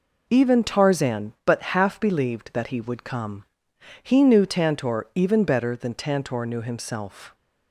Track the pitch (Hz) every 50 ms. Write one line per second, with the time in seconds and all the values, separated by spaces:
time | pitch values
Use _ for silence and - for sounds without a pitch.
0 | _ _ _ _ _ _ 233 254 269 247 254 240 214 - - 202 196 196 190 156
1 | 151 127 113 104 104 107 - _ _ - 160 - - - - 180 190 202 - -
2 | - 214 185 147 131 123 117 107 - - - 120 113 - 127 120 107 117 120 113
3 | _ - 131 120 113 104 104 104 - _ _ _ _ _ _ _ _ - - -
4 | _ - 240 269 285 262 233 208 190 - - 185 165 160 151 - - 123 117 110
5 | - _ _ 185 180 190 220 220 202 - 139 120 113 120 120 - - 123 113 -
6 | - 151 143 139 135 - 131 120 117 117 120 117 110 123 120 110 - - 120 110
7 | 104 98 - - - - _ _ _ _ _ _ _ _